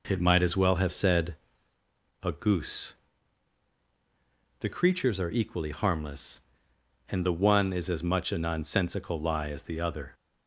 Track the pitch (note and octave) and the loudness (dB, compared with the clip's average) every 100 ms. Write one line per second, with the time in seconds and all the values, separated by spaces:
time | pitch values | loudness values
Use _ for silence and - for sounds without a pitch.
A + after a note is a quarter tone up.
0 | - F#2 F2+ F2+ F2 G2 F#2 F2 F#2 - | -2 2 6 6 4 4 2 4 0 2
1 | F#2+ F2 E2 D#2 _ _ _ _ _ _ | 2 2 0 -10 _ _ _ _ _ _
2 | _ _ F#2 D#2 G#2 F#2 - - - - | _ _ -6 -2 0 0 -2 -6 -8 -12
3 | _ _ _ _ _ _ _ _ _ _ | _ _ _ _ _ _ _ _ _ _
4 | _ _ _ _ _ _ G#2 - F3+ F#3 | _ _ _ _ _ _ -6 2 0 2
5 | B2+ F#2 F2 A2 G#2+ F2+ D#2 - G2+ E2 | 0 0 -2 -2 -2 -4 -6 0 0 0
6 | D2+ D2 - - _ _ _ _ _ _ | -4 -8 -12 -16 _ _ _ _ _ _
7 | _ F#2+ F2+ E2+ G2+ G#2 F#2+ F2+ F2 E2 | _ -2 0 2 4 4 2 -2 -2 -2
8 | E2+ F#2 - F2+ E2 D#2+ D#2 G2+ F2 G2+ | 0 -2 -2 -4 -2 -4 -2 0 0 -4
9 | - E2 D#2+ D#2 D2+ D2 - D#2+ E2+ D2 | -6 -4 -2 -2 -4 -8 -8 -4 -4 -6
10 | C2+ - _ _ | -12 -16 _ _